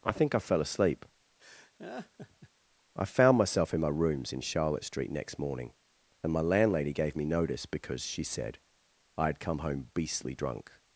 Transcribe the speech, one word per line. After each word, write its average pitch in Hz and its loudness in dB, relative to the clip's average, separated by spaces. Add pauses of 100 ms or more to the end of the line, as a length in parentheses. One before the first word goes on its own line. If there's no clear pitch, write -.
I - 0
think 147 2
I 117 2
fell 87 2
asleep. 80 0 (1900)
I 98 -2
found 127 6
myself 95 2
in 80 2
my 78 2
rooms 76 0
in 64 -6
Charlotte 78 -2
Street - -6
next - -6
morning, 64 -6 (500)
and 82 0
my 80 2
landlady 85 2
gave 73 -2
me 76 -2
notice 78 0
because, - -6
she - -6
said, - -6 (580)
I 80 2
had 76 -2
come 80 -4
home 69 -4
beastly 71 -4
drunk. 65 -8 (160)